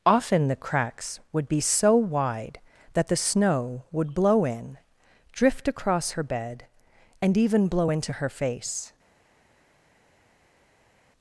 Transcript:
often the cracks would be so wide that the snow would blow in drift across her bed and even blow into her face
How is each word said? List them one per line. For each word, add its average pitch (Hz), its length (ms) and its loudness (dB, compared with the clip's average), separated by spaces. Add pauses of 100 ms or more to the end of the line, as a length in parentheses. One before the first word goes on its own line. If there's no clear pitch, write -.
often 185 420 4
the 135 80 0
cracks - 640 -6 (120)
would 156 160 -2
be 151 140 0
so - 340 4
wide 139 600 -2 (360)
that 165 140 2
the 180 80 0
snow 131 760 0
would 156 240 -4
blow 196 300 4
in 123 340 -6 (520)
drift - 360 0
across 180 440 -2
her 160 120 -6
bed 120 420 -8 (560)
and 190 160 2
even 214 300 4
blow 170 240 2
into 156 240 -2
her 139 160 -4
face - 640 -6 (2250)